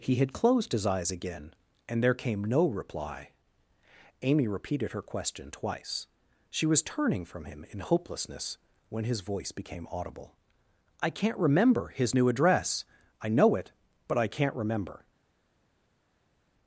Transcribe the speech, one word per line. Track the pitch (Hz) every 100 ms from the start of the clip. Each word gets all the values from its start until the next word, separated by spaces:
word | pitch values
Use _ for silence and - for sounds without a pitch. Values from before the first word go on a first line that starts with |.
He | -
had | 120 135
closed | - 233 254 -
his | 113 98
eyes | 95 85
again, | 90 92 82 73 - _ _ -
and | 117
there | 123
came | 127 131 101
no | 104 127
reply. | 175 101 - 82 73 67 71 _ _ _ _ _ _ - - _
Amy | 131 151 117
repeated | 98 - 143 107
her | 104
question | - 104 87 - -
twice; | - 107 80 - - - _ _ _ _
she | -
was | 156 160
turning | - - 285 113
from | 85 87
him | 76 76 76
in | 101
hopelessness | - 85 - 87 - 71 - - _ _ _
when | 113
his | 110 113
voice | 90 98 -
became | - - - -
audible. | 87 87 - 62 _ _ _ _ _ _ _
'I | 160
can't | - 214 -
remember | 165 147 247 233 -
his | - 120
new | 127 123
address. | 117 170 143 - - - _ _ _
I | 110
know | 113 214
it, | 107 - _ _ _ -
but | 120
I | 113
can't | - 139
remember. | 131 107 113 87 - _ _ _ _ _ _ _ _ _ _ _ _ _ _ _ _